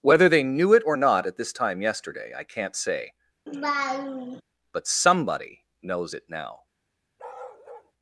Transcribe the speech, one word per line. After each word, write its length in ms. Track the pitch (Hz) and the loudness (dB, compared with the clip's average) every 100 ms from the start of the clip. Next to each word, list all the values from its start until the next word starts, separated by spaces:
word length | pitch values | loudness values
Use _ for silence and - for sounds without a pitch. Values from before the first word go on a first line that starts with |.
Whether 260 | 135 156 180 | 6 6 8
they 120 | 156 | 6
knew 320 | 131 135 185 | 2 0 6
it 100 | 226 220 | 6 4
or 100 | |
not 320 | 165 135 98 | 2 4 2
at 120 | 92 - | 0 -6
this 140 | 117 | -10
time 300 | - 117 92 | -4 -4 0
yesterday 500 | 107 104 - 73 55 64 | -2 -4 -10 -14 -14 -14
I 60 | |
can't 320 | - 120 95 | -12 -8 -8
say, 380 | - - 76 - _ _ _ - 285 294 285 269 269 277 262 247 254 _ _ _ | -6 -4 -4 -6 _ _ _ -16 -6 -4 -2 -4 -6 -8 -10 -14 -16 _ _ _
but 140 | - - | -8 -4
somebody 800 | - 175 180 117 73 50 - _ _ | 2 4 4 0 -4 -8 -20 _ _
knows 320 | 92 90 82 | -6 -6 -6
it 120 | - _ | -10 _
now." 320 | 80 62 - _ _ _ _ _ _ - - 523 - - 466 _ _ | -12 -12 -14 _ _ _ _ _ _ -18 -16 -18 -20 -20 -20 _ _